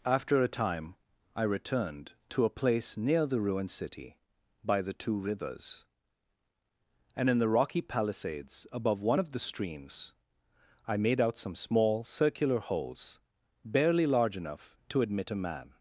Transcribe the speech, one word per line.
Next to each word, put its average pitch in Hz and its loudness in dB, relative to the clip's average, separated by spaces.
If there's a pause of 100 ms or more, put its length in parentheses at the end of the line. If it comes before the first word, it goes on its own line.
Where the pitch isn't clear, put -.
After 131 4
a 123 4
time 90 -2 (400)
I 113 0
returned 98 -2 (160)
to - 2
a 110 4
place 117 0
near 147 2
the 131 0
ruined 95 0
city - -8 (440)
by 101 2
the 95 -4
two 110 -2
rivers; 95 -6 (1300)
and 127 2
in 123 4
the 117 2
rocky 135 2
palisades 101 -4
above 110 0
one 120 2
of 170 -4
the 127 -4
streams, 78 -6 (720)
I 107 0
made 117 4
out 117 2
some 92 -6
small 110 2
circular 139 0
holes 71 -6 (460)
barely 160 2
large 120 4
enough 78 -10 (120)
to 135 2
admit 101 0
a 107 -2
man. 82 -6